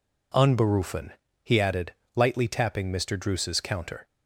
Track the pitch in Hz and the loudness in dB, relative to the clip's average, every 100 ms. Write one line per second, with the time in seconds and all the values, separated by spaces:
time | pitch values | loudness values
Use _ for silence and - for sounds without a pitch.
0 | _ _ _ 131 139 120 110 101 90 80 | _ _ _ 4 4 4 2 2 0 -6
1 | - - _ _ - 117 98 92 87 _ | -8 -18 _ _ 0 2 2 -2 -6 _
2 | _ - 123 123 120 - 113 - 95 92 | _ 2 2 2 -2 0 -2 -2 -4 -4
3 | - 101 104 92 - 82 - 98 - - | -4 -4 -2 -4 -4 -6 -4 -6 -6 -14
4 | - _ | -16 _